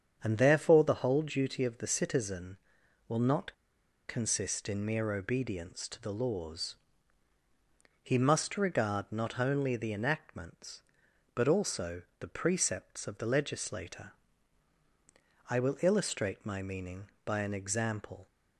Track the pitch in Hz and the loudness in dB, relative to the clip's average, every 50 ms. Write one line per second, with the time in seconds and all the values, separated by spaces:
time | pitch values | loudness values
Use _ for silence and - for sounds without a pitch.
0 | _ _ _ _ - 107 110 107 127 139 160 147 - - 165 156 156 151 131 - | _ _ _ _ -2 0 2 6 6 6 6 6 8 8 10 10 10 6 2 2
1 | - 127 131 147 160 147 - 139 135 131 - - 127 123 117 - 110 - - - | 2 2 2 2 2 0 0 0 0 0 0 0 -2 -2 0 -4 -4 -4 0 0
2 | 185 - - 135 107 98 95 87 87 90 95 - _ _ _ _ _ _ _ _ | 0 0 0 0 0 0 -6 -8 -8 -12 -14 -16 _ _ _ _ _ _ _ _
3 | _ _ 117 117 120 127 143 170 - - _ _ _ _ _ _ _ _ _ _ | _ _ 0 2 4 4 2 0 -2 -8 _ _ _ _ _ _ _ _ _ _
4 | _ - - 123 110 - - - 98 - - - - - 101 101 104 107 110 113 | _ -6 -4 -2 -2 0 0 -2 -2 -4 -4 -6 -4 -4 -4 -2 -2 0 0 0
5 | 110 107 101 101 95 - 123 131 127 117 98 87 82 92 - - - - - - | 0 0 -2 -2 -2 -2 -2 -2 -2 -4 -6 -6 -8 -10 -12 -12 -12 -12 -12 -10
6 | - 110 98 107 127 127 107 90 82 80 80 - - - - _ _ _ _ _ | -8 -8 -4 -2 -2 -2 -2 -4 -6 -8 -8 -8 -10 -10 -10 _ _ _ _ _
7 | _ _ _ _ _ _ _ _ _ _ _ _ _ _ _ _ _ - _ _ | _ _ _ _ _ _ _ _ _ _ _ _ _ _ _ _ _ -20 _ _
8 | _ - 131 123 127 139 156 151 - - - 208 202 185 - 135 110 104 104 101 | _ 0 2 4 6 6 4 4 2 -4 -2 -2 -2 0 2 0 0 2 0 -2
9 | 101 _ 110 110 113 110 - 123 127 131 143 143 139 135 123 110 113 110 104 101 | -4 _ -4 -4 -4 -4 -2 -2 0 0 0 0 0 -2 -2 -2 -4 -6 -4 -2
10 | 113 135 156 - - - _ - 87 82 - _ - - - - _ _ _ _ | -2 -2 -2 -4 -6 -16 _ -14 -14 -14 -16 _ -18 -18 -18 -18 _ _ _ _
11 | _ _ _ _ _ _ _ - 120 135 165 208 190 - - - 92 85 87 90 | _ _ _ _ _ _ _ 0 2 4 4 2 2 -2 -4 -4 -6 -6 -8 -10
12 | - _ _ _ - 95 _ - - 165 185 180 - - - 92 - _ _ - | -12 _ _ _ -14 -12 _ -2 0 0 2 2 0 -2 -2 -6 -8 _ _ -12
13 | - 120 101 - 113 113 127 147 143 - - - - - - 95 90 - - - | -12 -12 -8 -6 -2 0 0 0 0 -2 -8 -8 -8 -8 -8 -10 -10 -10 -12 -16
14 | 101 98 - _ _ _ _ _ _ _ _ _ _ _ _ _ _ _ _ _ | -16 -18 -20 _ _ _ _ _ _ _ _ _ _ _ _ _ _ _ _ _
15 | _ _ _ _ _ _ _ _ _ - 123 123 123 135 - - - 180 208 208 | _ _ _ _ _ _ _ _ _ -2 0 0 0 0 0 2 2 4 4 4
16 | 175 - - - 110 98 92 - - 107 98 98 95 95 95 95 92 90 90 95 | 0 -2 -4 -2 -2 -2 -4 -6 -8 -6 -6 -4 -4 -4 -6 -6 -6 -8 -10 -12
17 | 98 - _ _ _ - 107 104 104 101 101 98 95 98 - 117 113 113 110 104 | -14 -16 _ _ _ -2 0 0 0 0 -2 -4 -4 -2 -2 0 0 0 -2 -4
18 | - - 92 95 - _ _ _ _ _ _ | -6 -12 -16 -18 -18 _ _ _ _ _ _